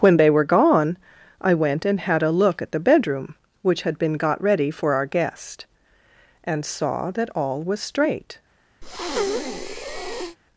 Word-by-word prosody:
When 190 -4 +8
they 155 -1 +7
were 150 0 +4
gone, 175 - +4 0.4
I 185 -1 +4
went 155 -1 0
and 200 0 +1
had 165 -3 0
a 155 - +2
look 185 +1 +3
at - - -8
the 155 - -2
bedroom 155 - +2 0.3
which 180 -2 +1
had 160 -3 -3
been 160 -2 0
got 155 +1 -1
ready 195 -8 +2
for 155 -2 -1
our 135 +1 0
guest, 165 +3 -4 0.8
and 155 -3 -4
saw 175 - -3
that 230 +4 -3
all 140 -3 -3
was 195 +5 -4
straight. 295 +2 -2
165 Hz, 155 wpm, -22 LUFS, 150-190 Hz, 0.8 s, When